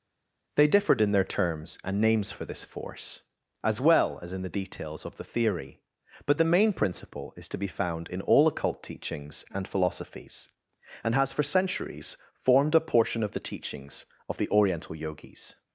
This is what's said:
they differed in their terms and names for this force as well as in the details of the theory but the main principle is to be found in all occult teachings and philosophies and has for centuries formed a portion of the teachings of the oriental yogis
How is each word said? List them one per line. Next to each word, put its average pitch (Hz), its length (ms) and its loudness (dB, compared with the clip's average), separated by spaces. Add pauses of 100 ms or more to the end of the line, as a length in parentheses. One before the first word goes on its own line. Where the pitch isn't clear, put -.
(560)
they 151 100 6
differed 147 340 4
in 101 120 4
their 98 120 4
terms 82 600 -2
and 98 160 0
names 110 300 2
for - 140 -8
this - 200 -6
force - 580 -8 (400)
as 107 180 0
well 127 400 4
as 87 120 -6
in 92 100 -4
the 92 60 -4
details 82 560 -6
of 85 120 -8
the - 80 -8
theory 92 560 -2 (460)
but 143 100 2
the 160 160 4
main 208 200 4
principle - 640 -4
is 87 120 -8
to - 80 -2
be 95 120 -4
found 85 400 -4
in 92 120 -4
all 139 260 4
occult - 360 -2
teachings 76 680 -8
and 95 160 -2
philosophies - 840 -4 (540)
and 113 120 0
has 135 180 0
for 143 100 0
centuries 80 720 -2 (160)
formed 143 420 4
a 156 60 8
portion 117 420 2
of 104 80 -2
the - 80 -4
teachings - 680 -8 (240)
of - 80 -4
the 104 120 0
oriental 92 460 2
yogis - 680 -8 (140)